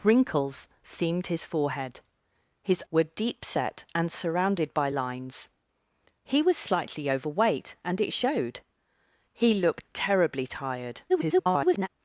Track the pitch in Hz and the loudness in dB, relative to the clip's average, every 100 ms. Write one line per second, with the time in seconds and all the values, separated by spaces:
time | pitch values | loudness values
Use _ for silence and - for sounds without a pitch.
0 | 208 240 254 151 139 139 - _ - - | 6 4 4 0 -2 -6 -10 _ -12 -4
1 | 165 175 - 165 - 160 143 135 131 - | -2 -2 -2 -6 -2 -2 -2 -2 -8 -12
2 | _ _ _ _ _ _ - 185 - 160 | _ _ _ _ _ _ -2 -2 2 0
3 | 156 - 226 - - 151 123 - - 170 | 0 -2 -4 -4 -4 -2 -2 -6 -8 -4
4 | 170 - 170 170 190 190 151 156 143 139 | -2 -2 -2 0 0 0 0 0 0 -2
5 | 127 127 131 - - _ _ _ _ _ | -4 -6 -10 -12 -14 _ _ _ _ _
6 | _ _ - 277 320 349 - 180 - - | _ _ -2 2 2 0 0 0 0 -4
7 | 139 135 151 151 226 143 - - 175 185 | -2 -2 -2 0 2 2 -6 -8 -6 -2
8 | 214 - 233 - 120 - _ _ _ _ | 0 0 0 0 -4 -8 _ _ _ _
9 | _ _ _ _ 233 208 170 - - - | _ _ _ _ 2 4 2 0 -10 -6
10 | - 196 165 135 127 - 135 127 123 120 | 0 2 2 0 -6 -6 -6 -6 -8 -12
11 | _ 349 165 359 - 180 339 320 185 _ | _ 0 2 2 4 4 4 2 -2 _